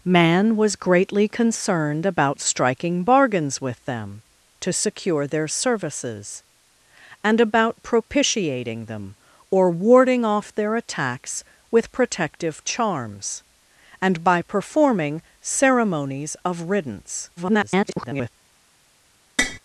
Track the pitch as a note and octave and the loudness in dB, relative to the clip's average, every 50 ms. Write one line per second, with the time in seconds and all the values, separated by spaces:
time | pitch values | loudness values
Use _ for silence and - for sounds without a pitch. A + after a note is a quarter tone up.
0 | _ F3+ F3+ F3 E3+ E3 E3+ F#3 G3+ A3+ A3+ G#3 G#3+ G#3+ - _ - F#3 F3+ F3 | _ 4 4 6 6 6 4 4 4 2 2 2 2 0 0 _ 0 2 4 4
1 | F#3+ - - G3+ G#3+ G#3+ - - A#3 A3+ A3 - - - F#3 E3 D3+ D3 D3 D#3 | 4 2 0 0 0 0 0 0 0 0 0 -2 -2 -2 0 0 0 0 -2 -2
2 | E3 G3 F3 E3+ D3 C#3 C#3+ - - - - - C#3+ B2+ C3 _ - E3+ F3 F3+ | -2 -2 0 2 0 0 0 -2 -4 -4 -2 0 0 0 0 _ -4 -4 -2 -2
3 | F3+ A#3 B3+ C#4 C#4 B3 G3+ F3 D3+ C#3 C3 - C3+ B2+ A#2+ _ _ - B2+ A2+ | 2 4 4 4 4 4 2 -2 -2 -2 -4 -6 -6 -6 -8 _ _ -8 -6 -6
4 | G#2+ G2 G2+ G#2+ _ _ _ _ _ _ _ _ - F#3 E3+ - - G#3+ _ - | -8 -10 -12 -16 _ _ _ _ _ _ _ _ -6 -4 -2 -2 -2 -4 _ -4
5 | - G3 E3 D3 C#3+ C#3 - D#3 D#3 D3 - - - C4 A#3+ G#3 F3+ D3+ - - | -4 -2 0 0 -2 -2 -2 -4 -4 -4 -4 -2 -2 -2 -2 -2 -4 -8 -8 -8
6 | - B2 A2 G#2 G2+ - - - _ _ _ _ _ _ _ _ _ _ _ - | -8 -8 -10 -10 -12 -14 -16 -18 _ _ _ _ _ _ _ _ _ _ _ -20
7 | - - - _ - G#3 A3 A3 A#3+ G#3+ - A3+ A3+ A#3 - _ - - - A3+ | -20 -20 -18 _ 0 2 4 4 4 4 4 2 2 2 -2 _ -6 0 0 0
8 | - _ - G3 F#3 - - A3+ F#3 D3+ C3 B2 A#2+ A#2+ A2+ A#2 A2+ A2 A2 G#2+ | 0 _ 0 2 2 2 0 -2 -2 -2 -4 -4 -6 -6 -8 -8 -8 -10 -10 -10
9 | G2+ F#2+ G#2 _ _ _ _ _ _ _ G3 F#3+ F#3 F3+ E3+ E3 F#3+ A3+ B3 B3+ | -10 -12 -16 _ _ _ _ _ _ _ 2 4 4 4 2 2 6 8 8 8
10 | C4 B3+ B3+ B3 A#3 G#3+ G#3 G#3 - - _ - G#3 G#3 A3 A#3 - - - - | 8 6 2 0 0 0 0 -2 -4 -4 _ -4 -2 -2 -2 -4 -6 -6 -6 -4
11 | C#3+ B2+ B2 B2+ - - - - - _ _ _ _ _ - A#3 A3 - - - | -4 -4 -4 -6 -10 -12 -12 -12 -12 _ _ _ _ _ 2 2 2 2 -2 -2
12 | B3 - - - E3 C#3+ - _ F3 D#3+ D3 - _ - - - A#3 G#3+ F3+ C#3 | -2 0 0 -4 -4 -4 -4 _ -6 -6 -6 -6 _ -8 -4 -2 -2 -2 -2 -4
13 | A#2+ G#2+ G2+ G2+ G2+ - - - _ _ _ _ _ _ _ _ _ - - _ | -6 -10 -12 -10 -10 -10 -10 -12 _ _ _ _ _ _ _ _ _ -20 -8 _
14 | F#3 F#3+ F#3 D#3+ E3+ F#3 F3+ F3 E3+ _ - G3+ - - - D#4 D4+ C#4 A#3+ F#3 | 0 0 0 2 2 2 2 2 0 _ -4 -4 -4 -2 2 4 4 4 4 0
15 | D3+ C#3+ D3+ E3 _ _ _ _ - - - - C#4 C4+ C4 B3 A#3 G3+ F3+ D3 | -2 -4 -6 -8 _ _ _ _ -10 -6 0 2 4 4 4 4 2 0 0 -2
16 | C#3+ C3+ C3+ C3+ D3 D3+ - - _ F3+ F3+ E3+ E3+ E3 G3+ G#3 D#3 B2+ G#2 F2+ | -4 -4 -6 -8 -8 -10 -12 -8 _ -6 -6 -6 -6 -4 -4 -4 -4 -6 -12 -12
17 | - - - - - - _ E3+ F3 F#3 A3 G#3 G3 - - F#3+ G#3 - - - | -12 -12 -12 -12 -12 -14 _ -8 -2 0 0 0 0 0 0 0 0 -2 -4 -8
18 | - A#2+ C3 C#3 B2 A#2 _ _ _ _ _ _ _ _ _ _ _ _ _ _ | -8 -6 -6 -6 -6 -6 _ _ _ _ _ _ _ _ _ _ _ _ _ _
19 | _ _ _ _ _ _ _ - - - - - | _ _ _ _ _ _ _ -2 -2 -2 -4 -14